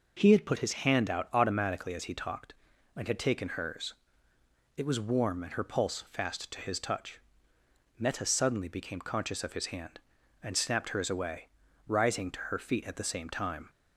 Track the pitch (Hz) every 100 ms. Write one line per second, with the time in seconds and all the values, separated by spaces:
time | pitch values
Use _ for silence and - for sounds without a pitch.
0 | _ - 202 208 - 135 113 - 135 135
1 | 98 87 - 120 113 104 101 90 95 85
2 | - - - - - - _ _ _ -
3 | 107 113 135 123 95 - 82 - - -
4 | _ _ _ _ _ _ _ - 143 123
5 | 104 123 113 90 85 - - - 101 -
6 | - - 92 - - - - 87 - 110
7 | - - _ _ _ _ _ _ _ -
8 | 117 - 101 - 131 113 87 95 - 92
9 | - 113 - - 87 92 - 90 82 -
10 | _ _ _ _ 113 95 - 113 - 104
11 | 90 92 85 82 - _ _ _ - 107
12 | 113 - 92 - - 92 - 120 104 -
13 | - 92 82 - 95 78 76 _ _